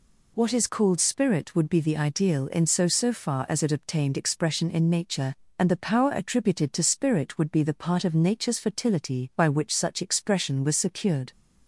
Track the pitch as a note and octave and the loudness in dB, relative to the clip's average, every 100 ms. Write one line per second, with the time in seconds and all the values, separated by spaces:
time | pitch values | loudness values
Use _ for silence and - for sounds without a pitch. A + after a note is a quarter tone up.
0 | _ _ _ - A#3 A#3+ - - G3+ F3 | _ _ _ -2 0 0 -2 2 2 4
1 | - - C#4 F3+ - E3+ D#3 E3+ D#3 D#3 | 0 0 0 0 0 -2 2 2 0 0
2 | D3 - G3 C#3+ C3+ F3 D#3+ - F3 - | -2 0 0 2 0 0 2 2 2 2
3 | B3 A3+ - C3+ - D#3+ D3+ D3+ - D#3+ | 0 -2 -4 -4 -2 -2 0 -2 -2 -2
4 | C#3+ C3+ - - D#3+ - E3+ E3 E3 E3+ | 0 -2 -4 -2 -2 0 -2 2 2 2
5 | F3 - C3+ - - - F3+ E3+ - A3+ | -2 -4 -4 -6 -14 -2 0 0 0 0
6 | C#4 - G#3 B3 G#3 - D3+ - E3 - | 2 0 -2 0 0 0 -2 0 -2 0
7 | C#4 G3+ C3 - D#3 D#3+ D3+ D3 E3+ F3 | 0 0 0 -2 0 2 0 -2 -2 0
8 | F#3 D#3+ E3+ A3 - A3+ G#3+ - A#3+ F3 | 2 2 2 0 -2 -2 -4 -2 0 0
9 | - B2+ B2+ - D#3+ C#3+ D3 - E3 - | -2 -6 -4 0 2 2 -2 -2 -4 -6
10 | F3+ - - F#3+ - C3+ C#3 D3+ F#3 - | -4 -4 0 -2 0 0 0 0 -2 -2
11 | G#3 D3 B2+ _ _ _ | -2 -2 -4 _ _ _